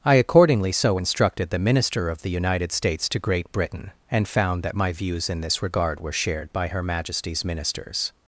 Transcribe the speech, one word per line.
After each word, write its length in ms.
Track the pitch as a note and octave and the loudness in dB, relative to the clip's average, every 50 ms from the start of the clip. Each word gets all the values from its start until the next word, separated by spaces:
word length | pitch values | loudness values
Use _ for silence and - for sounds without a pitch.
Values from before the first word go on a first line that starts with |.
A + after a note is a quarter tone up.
| - | 6
I 120 | C#3+ C#3 | 6 6
accordingly 560 | C3 A#2+ - - E3 F3 D#3 C3+ G#2 F#2+ F#2+ | 6 6 8 8 8 8 8 6 2 2 0
so 260 | F#2 - - A#2 F#2+ | 0 2 2 2 2
instructed 540 | F#2 F2+ - - - A2 F#2+ _ - F#2 E2+ | 2 0 -2 0 2 2 2 _ -2 -4 -2
the 100 | - F2+ | -2 0
minister 500 | F#2+ A2 C3 C3+ A#2+ - - A#2 F2 E2 | 2 2 2 2 2 0 -2 -2 -2 -4
of 120 | E2 - | -4 -4
the 100 | - G2 | -4 -4
United 400 | F2 F2 F2+ F#2 F#2 F2+ F2 E2+ | -2 0 0 0 0 0 -2 -4
States 380 | - - - F#2 E2 - - - | -4 -2 -2 -2 -2 -2 -4 -4
to 100 | - F#2+ | -4 -2
Great 320 | - G#2 F#2 F2+ E2+ - | 0 0 0 0 -2 -4
Britain, 400 | - G2+ E2+ - - E2 - F#2+ - _ _ _ | -2 -2 -2 -2 -4 -12 -12 -14 -16 _ _ _
and 200 | - A2 G2+ - | 0 0 0 2
found 340 | - A2+ G2+ F2+ F2+ F2+ E2+ | 2 0 2 2 0 -2 -2
that 120 | F#2+ - | -4 -2
my 180 | G2+ G2 F#2 E2+ | 0 -2 -2 -2
views 360 | E2 G2 F2+ E2+ E2+ - - | -4 -4 -4 -2 -4 -4 -4
in 120 | F2+ E2 | -4 -4
this 200 | D#2+ D#2+ - - | -2 -4 -2 -2
regard 380 | - F2+ - F#2+ E2+ E2 D2+ D2+ | -2 -2 0 0 0 0 -2 -4
were 140 | E2+ D#2 D2+ | -6 -6 -4
shared 400 | - - - D#2+ D#2 D#2 D2+ - | -2 -2 -2 -2 -4 -6 -6 -4
by 160 | F#2+ F2+ E2 | -4 -4 -2
Her 120 | F#2 F#2+ | -4 -4
Majesty's 600 | F2+ F2+ E2+ E2+ D#2+ - E2 - - E2+ E2 - - | -4 -2 -4 -4 -4 -6 -8 -6 -6 -6 -6 -4 -4
ministers. 720 | F2 E2+ D#2+ D2 - - - - - - - - - _ _ _ _ | -4 -4 -4 -4 -6 -6 -8 -12 -8 -8 -6 -6 -6 _ _ _ _